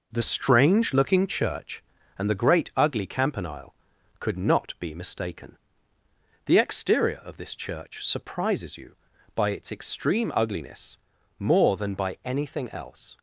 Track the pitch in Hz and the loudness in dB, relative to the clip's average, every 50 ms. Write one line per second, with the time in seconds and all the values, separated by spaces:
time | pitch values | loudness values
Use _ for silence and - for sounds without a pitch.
0 | _ _ - 117 - - - - - - 123 117 131 160 190 220 220 - - 131 | _ _ -2 0 2 2 2 2 4 6 6 8 8 6 6 4 2 2 2 2
1 | 131 - 190 180 196 196 - - 120 90 73 76 - - - - _ _ _ _ | 2 4 2 2 2 0 -2 -2 -2 -2 -2 -6 -8 -12 -16 -18 _ _ _ _
2 | _ _ _ - 98 104 107 92 117 131 170 175 131 - _ 127 143 151 139 110 | _ _ _ -4 -2 -2 0 2 4 4 4 4 2 -2 _ 2 2 2 2 -2
3 | 98 - - - 131 147 143 107 90 80 76 67 65 - _ _ _ _ _ _ | -4 -2 -2 0 0 0 0 -4 -6 -6 -8 -10 -14 -16 _ _ _ _ _ _
4 | _ _ _ _ - 110 92 90 92 110 160 - - - - _ 85 80 78 82 | _ _ _ _ -4 -4 -2 0 2 2 2 2 0 -6 -10 _ -8 -8 -6 -6
5 | 87 - - - 92 90 - - - - - _ _ _ _ _ _ _ _ _ | -6 -6 -6 -4 -6 -6 -6 -10 -16 -18 -18 _ _ _ _ _ _ _ _ _
6 | _ _ _ _ _ _ _ _ _ - 156 202 - - - - - - 220 285 | _ _ _ _ _ _ _ _ _ 4 4 4 4 2 0 0 2 2 2 4
7 | 147 95 73 - - 90 85 - - - - - - - 87 78 - - - - | 4 0 0 -4 -10 -14 -12 -12 -12 -12 -10 -10 -8 -8 -8 -8 -10 -12 -12 -6
8 | - - - - _ - - - 180 214 208 120 87 78 - - 65 64 - _ | -4 -4 -4 -4 _ -8 -6 -4 -2 0 -2 -2 -4 -8 -10 -12 -14 -18 -20 _
9 | _ _ _ _ _ - _ - 107 104 101 - - - 107 - - - - - | _ _ _ _ _ -8 _ 0 0 0 0 -2 -4 -6 -6 -4 -4 -4 -4 -2
10 | - 139 190 226 240 170 - 110 113 113 104 82 73 67 - - - - - _ | 0 0 2 2 0 0 2 0 0 0 0 -4 -6 -8 -10 -10 -10 -10 -10 _
11 | _ _ _ _ _ _ _ _ 98 110 160 196 175 117 98 90 104 101 98 95 | _ _ _ _ _ _ _ _ 0 2 4 4 4 4 2 0 -2 -4 -2 -2
12 | 98 95 - _ _ 123 127 139 147 139 - 151 131 113 104 92 69 64 _ - | -2 -4 -4 _ _ -4 -2 -2 -4 -4 -6 -6 -6 -6 -8 -10 -10 -10 _ -16
13 | - - - _ | -16 -16 -16 _